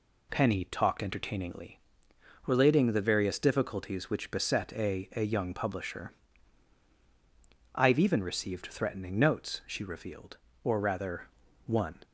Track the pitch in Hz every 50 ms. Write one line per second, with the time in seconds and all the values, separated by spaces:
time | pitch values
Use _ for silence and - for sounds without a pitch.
0 | _ _ _ _ _ _ - - 143 123 104 95 90 _ - - 110 98 - -
1 | 107 95 - 98 - - 110 98 92 87 - - 87 - - _ _ _ _ _
2 | _ _ _ _ _ - - - - - 131 123 135 147 147 151 127 117 107 107
3 | 98 110 107 107 104 101 - - - 143 131 139 127 - - 98 - - 98 92
4 | - - 107 - - - - 92 - - 139 120 - - - 113 110 101 95 92
5 | 98 - - 117 110 104 110 104 92 90 90 - - 104 92 92 - - - -
6 | 90 - - _ _ _ _ _ _ _ _ _ _ _ _ _ _ _ _ _
7 | _ _ _ _ _ _ _ - - _ - _ _ _ - - 131 131 123 135
8 | 185 208 175 113 92 90 - - - 98 92 87 - - - - 117 - - 98
9 | 92 90 92 104 135 156 123 98 - - - - - - - - 107 95 82 -
10 | - 92 76 76 - - - _ _ _ _ _ _ 131 113 104 101 104 95 92
11 | 98 92 87 85 - - _ _ _ _ _ _ - - 113 113 95 80 - -
12 | - _